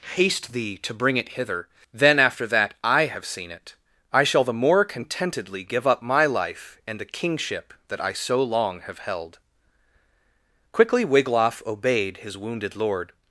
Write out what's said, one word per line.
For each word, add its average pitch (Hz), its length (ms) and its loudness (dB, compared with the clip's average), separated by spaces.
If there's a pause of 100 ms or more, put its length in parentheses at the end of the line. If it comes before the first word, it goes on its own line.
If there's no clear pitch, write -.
(140)
Haste 185 360 0
thee 110 260 -6
to - 160 -10
bring 127 240 0
it - 200 -4
hither; 101 300 -6 (260)
then 143 240 6
after 127 300 2
that 107 260 2 (100)
I 135 220 4
have 92 180 -10
seen 87 280 -12
it, - 240 -18 (360)
I 135 120 6
shall 143 200 4
the 123 80 0
more 143 320 4
contentedly 143 800 -6
give 117 220 -4
up 127 160 2
my 135 240 2
life 95 640 -4
and 107 120 -8
the 101 60 -8
kingship - 680 -6 (180)
that 101 120 -6
I 95 100 -2
so 127 300 -2
long 113 400 0
have 92 160 -12
held." 85 400 -8 (1300)
Quickly 233 340 4
Wiglaf 131 600 2
obeyed 107 500 -2
his 101 180 -12
wounded 104 400 -8
lord. 98 360 -4 (200)